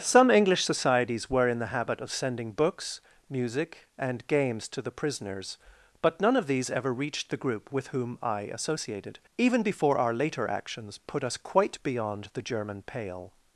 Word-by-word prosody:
Some 250 0 +9
English 190 -5 +7
societies 125 -7 +2
were 130 -1 +4
in 120 -1 +1
the 115 - -3
habit 120 -2 -2
of - - -8
sending 120 -4 -3
books, 155 - -1 0.3
music 130 +3 -3
and 125 -3 -4
games 135 -8 +1
to - - -6
the - - -7
prisoners 100 - -5 0.4
but 165 0 +3
none 225 +6 +5
of 250 -6 +2
these 130 -2 0
ever 130 0 -1
reached 140 +4 -4
the - - -3
group 115 -6 -4
with 135 -1 -3
whom 120 -4 -4
I 105 - -1
associated, 125 -11 -5 0.2
even 250 0 +5
before 160 -9 +2
our 115 -4 +2
later 150 +6 -1
actions 105 -4 -6
put 145 -2 -4
us 125 -1 -2
quite 195 +2 +2
beyond 105 -7 -3
the - - -6
German 105 -4 -5
pale. 90 -8 -9
130 Hz, 175 wpm, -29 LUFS, 115-150 Hz, 0.4 s, Some